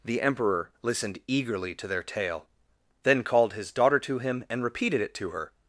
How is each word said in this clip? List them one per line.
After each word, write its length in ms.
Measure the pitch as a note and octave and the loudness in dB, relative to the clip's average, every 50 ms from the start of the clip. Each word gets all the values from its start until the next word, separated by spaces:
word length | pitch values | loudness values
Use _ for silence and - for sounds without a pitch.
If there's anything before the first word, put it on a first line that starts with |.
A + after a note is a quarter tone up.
| - | -4
The 180 | - A#2 A#2+ | -2 -2 0
emperor 500 | - C#3 C3+ B2 A#2 G2+ F#2+ F2 E2+ - _ _ | 0 0 0 2 0 0 0 0 -4 -8 _ _
listened 380 | - A#2 A#2 - - G#2 F#2 F2 _ | -4 -4 -2 -2 -4 -6 -8 -10 _
eagerly 480 | - C3 C#3 C3 A#2 G#2+ F#2+ F2+ F2+ E2+ | -2 -2 -2 -2 -2 -4 -4 -4 -6 -8
to 120 | - - | -8 -6
their 160 | F#2+ F#2+ F2+ E2+ | -4 -4 -6 -6
tale, 440 | - - G#2+ G2 F2 E2+ D#2 - _ _ _ _ _ _ _ _ _ _ _ _ | -6 -6 -4 -4 -4 -4 -6 -10 _ _ _ _ _ _ _ _ _ _ _ _
then 200 | C3 C#3 C3 A2 | 4 4 4 4
called 300 | - B2+ A#2 A#2 G#2+ G2 | 4 6 6 6 4 0
his 180 | G#2+ G2 F2+ | -8 -10 -6
daughter 280 | - C3 A#2+ C3+ C#3+ C3+ | 2 4 4 6 6 4
to 200 | - - C3+ B2 | 0 -2 -4 -2
him 260 | B2 C3 B2+ B2+ B2+ _ | -2 -2 -4 -4 -4 _
and 140 | A#2 B2+ A#2+ | -4 -2 -2
repeated 380 | A#2+ - - A#3+ A#3 E3 A#2 | -2 -2 0 0 0 2 0
it 120 | G#2 - _ | 0 -2 _
to 140 | - G#2 F2 | -8 -8 -6
her. 200 | E2 E2+ D#2 - _ _ _ | -6 -6 -8 -8 _ _ _